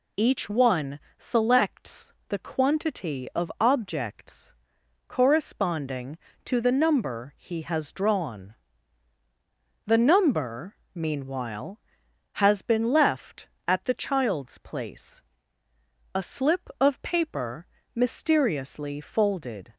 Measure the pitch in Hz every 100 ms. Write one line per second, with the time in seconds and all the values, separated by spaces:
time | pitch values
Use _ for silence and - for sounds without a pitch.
0 | _ - 226 262 - 208 247 170 139 143
1 | _ _ - 233 220 254 202 _ - -
2 | - _ _ 202 - - 262 302 320 -
3 | 170 139 127 - 170 - 233 269 202 151
4 | 113 - - - - _ _ _ _ _
5 | _ - 254 311 - - 180 160 135 127
6 | 127 151 _ _ - 247 240 262 320 294
7 | 147 117 131 _ - 170 151 160 151 -
8 | 202 202 147 104 95 107 _ _ _ _
9 | _ _ _ _ _ _ _ _ - 226
10 | 240 381 359 165 123 117 180 _ _ 170
11 | 160 147 135 135 120 107 143 208 _ _
12 | _ _ _ - 202 208 - 220 226 294
13 | 226 131 - - - _ - 185 - 240
14 | - 269 254 160 123 - - 147 113 64
15 | - - _ _ _ _ _ _ _ _
16 | _ 196 - - 269 359 - - 277 262
17 | - 339 320 143 117 131 - _ _ 233
18 | 240 - - 311 254 147 131 - 143 143
19 | - - 208 190 131 107 -